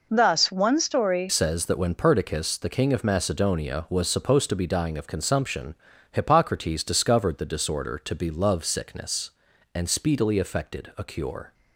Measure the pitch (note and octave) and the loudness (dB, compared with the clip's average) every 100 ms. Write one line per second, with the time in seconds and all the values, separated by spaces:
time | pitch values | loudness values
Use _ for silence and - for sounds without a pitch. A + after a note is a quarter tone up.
0 | _ A3+ G#3+ E3 - F#3+ G#3 D4+ - C#4+ | _ 4 4 4 2 2 2 2 2 0
1 | G3+ F3+ F#3 - D#2+ E2+ - F2+ F2+ E2+ | 2 0 0 0 0 0 -2 0 0 2
2 | E3 C#3 - D#2 D#2 - F2 - C3+ B2 | 4 4 2 -4 -4 -4 -4 0 2 2
3 | G#2+ F#2+ - E2 G2 E2+ D2 C#2+ E2 F#2 | 2 2 0 0 2 2 -2 -6 -2 -2
4 | F2 - - C#3 - F#2 E2+ F#2 E2+ D2+ | 0 -2 2 2 2 -2 0 0 -2 -4
5 | - D#2+ - C#3 C3+ - C2+ - - - | -6 -6 0 0 0 -6 -8 -14 -20 -20
6 | _ - - D#3 - F#2+ F2 D#2 - E2+ | _ -4 4 4 4 -4 -2 -4 -2 0
7 | - A#2 F#2+ D2+ D2+ D#2+ - D2+ B1 B1+ | 4 4 2 -2 -6 -4 -4 -4 -4 -8
8 | - D2 E2+ D#2+ G2+ F2 - - - - | -6 -4 -4 0 0 2 -2 -6 -6 -12
9 | - - - _ _ _ _ - F2 - | -6 -6 -8 _ _ _ _ -6 -2 0
10 | D#3 C3+ G#2+ G#2 E2+ E2 - - - - | 0 2 2 2 0 -4 -6 -12 -12 -14
11 | - - C#2 - - _ _ | -10 -6 -6 -8 -16 _ _